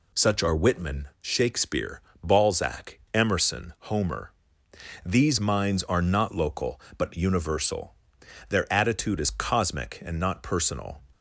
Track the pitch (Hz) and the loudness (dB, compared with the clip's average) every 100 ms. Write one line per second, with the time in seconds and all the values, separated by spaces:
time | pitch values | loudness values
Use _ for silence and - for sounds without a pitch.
0 | _ - 110 - 85 78 104 107 80 69 | _ 0 0 2 0 4 2 2 -6 -6
1 | 71 _ - - 120 - - 67 50 - | -8 _ -6 0 0 0 -2 -4 -4 -12
2 | _ - 85 98 107 90 65 - - - | _ -12 4 4 6 2 -4 -6 -14 -20
3 | _ 110 110 90 - 58 - - - 107 | _ 0 2 2 0 -2 -12 -16 -4 -2
4 | 92 55 50 _ _ _ _ - - - | -2 -4 -10 _ _ _ _ -20 -18 -12
5 | 87 120 151 120 101 101 101 95 - 90 | 0 4 4 2 2 2 2 0 0 2
6 | 87 101 110 98 76 - 64 - - - | 4 2 2 0 -2 -2 -6 -6 -18 -6
7 | - 85 92 92 78 76 - - - _ | -6 0 0 0 0 0 0 -2 -10 _
8 | _ _ - - - 98 - 98 110 107 | _ _ -20 -20 0 0 2 2 2 0
9 | 110 90 76 - - 120 98 73 58 - | -2 0 -2 -2 0 0 0 -4 -8 -10
10 | - 82 92 - - 92 - 67 50 - | -8 -2 -2 -4 -2 0 0 -4 -10 -14
11 | - _ | -18 _